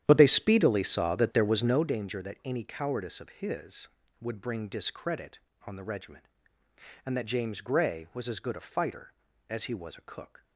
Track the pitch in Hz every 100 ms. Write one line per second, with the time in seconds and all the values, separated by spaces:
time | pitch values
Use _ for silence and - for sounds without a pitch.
0 | - 147 143 - - 220 160 104 92 -
1 | 85 95 113 117 104 107 117 131 160 113
2 | 98 98 92 - 135 127 107 - 143 123
3 | 90 - - - 202 90 82 - - _
4 | _ _ 117 110 120 113 107 107 - -
5 | 170 165 73 - _ _ - 98 98 101
6 | - 73 _ _ _ _ _ _ - -
7 | - 127 107 123 113 104 - 147 147 82
8 | 80 123 120 110 127 104 - - 156 -
9 | - _ _ _ _ 110 - 107 82 -
10 | - - - - _